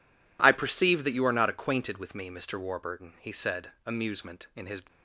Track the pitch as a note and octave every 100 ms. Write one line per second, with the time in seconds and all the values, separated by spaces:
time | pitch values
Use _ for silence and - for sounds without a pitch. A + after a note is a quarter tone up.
0 | _ _ _ - C3+ C3+ C#3 - F#3 F3
1 | C#3 B2 B2+ A#2+ G#2+ - - C3 A#2+ G2
2 | F#2 G2+ F#2 F2+ - G2+ F#2 F2+ F2 F2
3 | F2 - A2+ - G#2+ F2+ - _ - A#2
4 | A2+ G2+ F2+ F2 - - F#2 G2 _ _